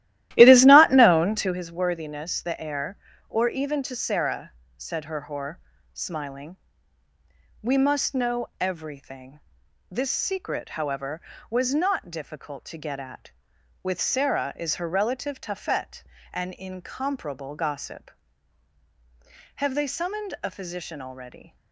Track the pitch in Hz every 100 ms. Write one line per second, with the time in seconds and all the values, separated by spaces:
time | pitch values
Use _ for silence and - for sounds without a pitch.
0 | _ _ _ - 240 254 262 277 320 262
1 | 214 165 180 214 190 180 170 170 180 165
2 | 151 147 175 - 175 - 156 143 151 208
3 | - - _ 214 233 262 277 294 262 247
4 | - 190 143 127 156 - - - - 165
5 | 147 156 139 143 139 175 - _ _ -
6 | - 160 143 139 147 185 _ _ _ _
7 | _ _ _ _ _ - 214 269 269 285
8 | - 262 240 240 233 _ 190 170 156 139
9 | - 135 131 143 - - _ _ _ 185
10 | 262 - - 381 - 139 - - 147 139
11 | 135 160 - - - 233 247 285 370 370
12 | 180 160 - 151 - 139 - 165 147 139
13 | 131 - - _ _ _ _ _ 185 180
14 | - 254 285 165 131 - 165 - 170 185
15 | 220 262 294 269 - 196 - 254 - -
16 | - - - 180 180 - 190 185 - -
17 | 277 277 151 135 135 151 156 143 - -
18 | - _ _ _ _ _ _ _ _ _
19 | _ _ - - - - 277 262 285 -
20 | 359 415 415 - 196 - 180 175 - 151
21 | 131 127 123 - - _ _